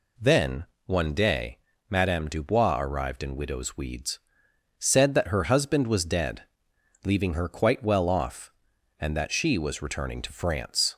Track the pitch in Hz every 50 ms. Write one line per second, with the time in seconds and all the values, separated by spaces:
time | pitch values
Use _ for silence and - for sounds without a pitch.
0 | _ _ _ _ 107 127 160 135 78 65 65 69 87 _ _ _ _ - 95 90
1 | 82 78 73 85 104 107 80 62 58 58 - _ _ _ _ _ _ _ 101 92
2 | 92 92 90 82 78 78 80 78 73 - 101 117 113 95 73 62 69 67 71 71
3 | 67 65 67 - 73 67 67 67 71 69 69 64 64 - - - 69 62 64 58
4 | - - - - _ _ _ _ _ _ _ _ _ _ _ _ - - - 131
5 | 139 143 139 143 - - 95 98 87 - 123 143 139 - 156 147 131 113 113 95
6 | 87 80 90 87 78 64 57 - - _ _ _ _ _ _ _ _ _ _ _
7 | - 95 101 95 101 92 78 85 90 87 - - - 110 123 - 113 107 104 98
8 | 87 87 92 85 - - - - - - _ _ _ _ _ _ _ _ _ _
9 | 80 78 76 76 73 - - - - 165 131 87 76 71 69 - 73 71 - -
10 | 71 65 62 62 - - - - - 87 78 67 57 - - - - - -